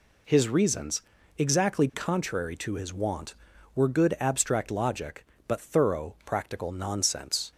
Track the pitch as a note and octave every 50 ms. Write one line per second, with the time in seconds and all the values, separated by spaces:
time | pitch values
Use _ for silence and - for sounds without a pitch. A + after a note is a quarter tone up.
0 | _ _ _ _ _ - D3+ C#3+ A#2+ A2+ A#2 E3+ G#3 F3 - F#2 D2 D2+ - -
1 | _ _ _ _ _ _ _ - D3+ C#3 C#3 F3 F#3+ G3+ - - D3 C3+ _ -
2 | - - F3 F#3 E3+ - - F#2 E2+ E2 E2+ - - A2+ G2+ F#2+ F#2+ F2 F#2 F#2+
3 | G#2 G#2+ F#2 D2+ D#2+ - - - - _ _ - - _ _ C3 C3+ C3 B2+ D#3+
4 | E3 E3 - - - C3+ C3 - - - B2+ A2 - - A2 G2+ A2+ B2+ G#2+ -
5 | E2 D2 - - _ _ _ _ _ - A#2 - - - - D#3+ C#3+ G#2+ F2 D2+
6 | D#2 E2+ - _ _ - - G2+ - - G#2+ - F#2+ E2+ F#2 F#2 F#2+ G2+ G2+ G2+
7 | F#2 - - - C#2 - - - - - _